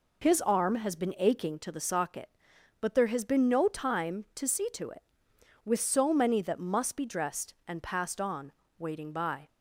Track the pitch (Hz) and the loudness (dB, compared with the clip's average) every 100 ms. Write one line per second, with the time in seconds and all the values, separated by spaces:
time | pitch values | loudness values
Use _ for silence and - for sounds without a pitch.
0 | _ _ 302 339 - 196 180 233 214 165 | _ _ 4 4 4 2 4 0 -2 -4
1 | 185 - 190 247 160 156 - 156 - 180 | -6 2 2 4 -4 -6 -10 -8 -2 0
2 | 175 - - _ _ _ _ _ 220 - | -2 -6 -16 _ _ _ _ _ 2 4
3 | 233 240 214 269 247 247 392 - 262 202 | 4 0 2 4 4 4 2 2 -2 0
4 | 165 190 208 - 269 - 440 - 165 - | -2 -6 -12 -6 -4 -2 -4 -6 -10 -10
5 | _ _ _ _ _ _ 214 226 - 277 | _ _ _ _ _ _ -2 0 2 2
6 | 277 311 240 220 180 - 180 208 254 - | 4 4 4 2 0 -4 -2 -2 -2 -6
7 | 254 180 147 - - _ - 170 - 180 | -6 -4 -4 -6 -10 _ -10 -10 -6 -4
8 | 180 - 196 156 139 _ _ _ 165 156 | -4 -4 -4 -6 -10 _ _ _ -8 -6
9 | 151 156 165 143 147 _ | -8 -4 -4 -4 -10 _